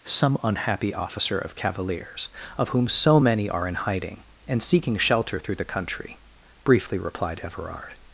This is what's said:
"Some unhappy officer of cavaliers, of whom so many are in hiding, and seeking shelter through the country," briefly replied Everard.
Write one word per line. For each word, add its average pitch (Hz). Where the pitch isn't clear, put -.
"Some 139
unhappy 104
officer -
of -
cavaliers, 92
of 131
whom 123
so 156
many 113
are 87
in 90
hiding, 92
and 123
seeking 131
shelter 113
through 98
the 92
country," -
briefly 117
replied 87
Everard. 85